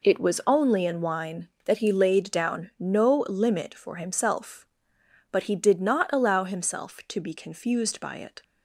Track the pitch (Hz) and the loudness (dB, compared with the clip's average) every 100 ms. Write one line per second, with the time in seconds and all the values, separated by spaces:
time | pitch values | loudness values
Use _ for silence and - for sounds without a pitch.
0 | 202 - 175 170 - 285 277 202 175 170 | 4 4 2 2 2 4 4 2 0 -2
1 | 165 160 160 165 170 _ - 214 214 190 | -4 -4 -6 -10 -14 _ -2 2 2 4
2 | 190 196 185 170 165 - 180 _ 180 202 | 4 4 2 -2 -2 -4 -10 _ -2 2
3 | 233 285 - 196 226 185 - - - 170 | 4 2 0 0 0 0 -4 -14 -14 -12
4 | 175 - 226 - - - _ _ _ _ | -8 -2 -2 -2 -6 -20 _ _ _ _
5 | _ _ _ 190 - 196 208 180 190 285 | _ _ _ -4 -2 2 4 4 2 0
6 | - 277 240 190 185 196 - - 156 - | 0 2 2 2 0 -4 -4 -6 -12 -16
7 | - - 165 156 160 160 240 240 220 - | -8 -8 -6 -10 -14 -8 -2 0 -2 -4
8 | 147 - - - _ _ | -10 -10 -14 -18 _ _